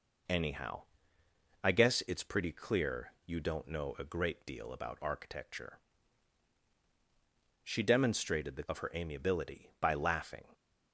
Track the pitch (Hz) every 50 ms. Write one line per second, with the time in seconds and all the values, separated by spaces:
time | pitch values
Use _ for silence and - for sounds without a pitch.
0 | _ _ _ _ _ - 90 87 82 76 67 - 67 52 50 - - _ _ _
1 | _ _ _ _ _ _ _ _ _ _ _ _ - 98 95 104 117 123 123 -
2 | - - 90 - - _ - 101 87 82 76 - - - 113 95 78 69 64 60
3 | 58 - - _ _ - 82 82 76 82 80 76 - - 80 76 73 69 65 -
4 | 71 71 - 85 87 87 82 - _ - 67 58 55 58 64 - - 58 62 -
5 | - 73 71 - - - - 73 - _ - - - - - - _ _ _ _
6 | _ _ _ _ _ _ _ _ _ _ _ _ _ _ _ _ _ _ _ _
7 | _ _ _ _ _ _ _ _ _ _ _ _ _ - - 120 107 101 117 127
8 | 135 120 107 - - - 87 78 73 - 67 71 73 - 87 - - - - 82
9 | 87 80 73 73 73 95 92 82 71 - 69 - - - _ _ - 80 78 73
10 | 76 85 82 80 - - - - - - - _ _ _ _ _ _ _